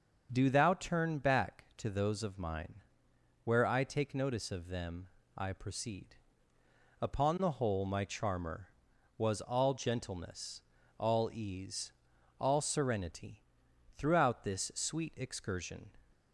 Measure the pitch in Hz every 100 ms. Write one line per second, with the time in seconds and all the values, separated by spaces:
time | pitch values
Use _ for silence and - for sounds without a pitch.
0 | _ _ - 120 135 135 160 190 - 170
1 | 165 151 135 131 92 - - - 113 98
2 | 101 107 110 95 82 80 80 101 - _
3 | _ _ _ _ - 117 104 123 135 151
4 | 143 139 139 117 - 95 85 92 85 85
5 | 92 - _ - 95 95 104 - 120 95
6 | - - _ _ _ _ _ _ _ _
7 | 120 - 147 180 190 135 113 98 98 98
8 | 101 - 110 90 82 85 101 _ _ _
9 | _ - 110 101 - 123 135 131 123 117
10 | - 90 87 - - - _ _ _ -
11 | 113 113 113 113 104 92 98 101 - _
12 | _ _ _ _ 131 147 - - 135 107
13 | 85 - 101 104 _ _ _ _ - -
14 | 143 170 135 113 104 95 - - - 156
15 | 165 - 127 - - 92 - 90 101 -
16 | _ _ _